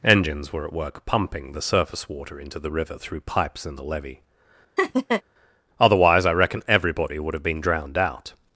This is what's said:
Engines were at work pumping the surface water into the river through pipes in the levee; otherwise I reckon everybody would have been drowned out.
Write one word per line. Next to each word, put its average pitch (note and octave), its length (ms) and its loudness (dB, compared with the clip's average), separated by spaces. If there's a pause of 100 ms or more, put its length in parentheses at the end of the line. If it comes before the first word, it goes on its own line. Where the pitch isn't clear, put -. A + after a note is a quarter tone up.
Engines D#2+ 480 4
were D#2 140 -6
at - 80 -10
work D#2 320 -6
pumping D2+ 480 -2
the D2+ 80 -8
surface - 480 0
water D2 300 -10
into C#2+ 180 -12
the D2+ 140 -6
river D#2+ 260 -4
through - 240 -10
pipes - 460 -4
in D2 80 -8
the C2+ 80 -12
levee; C#2+ 400 -8 (1500)
otherwise F#2 460 6
I F2 80 4
reckon F2+ 340 2
everybody E2 540 0
would D#2 140 -4
have D2+ 100 -6
been D#2+ 160 -2
drowned D#2 380 -2
out. - 340 -2 (240)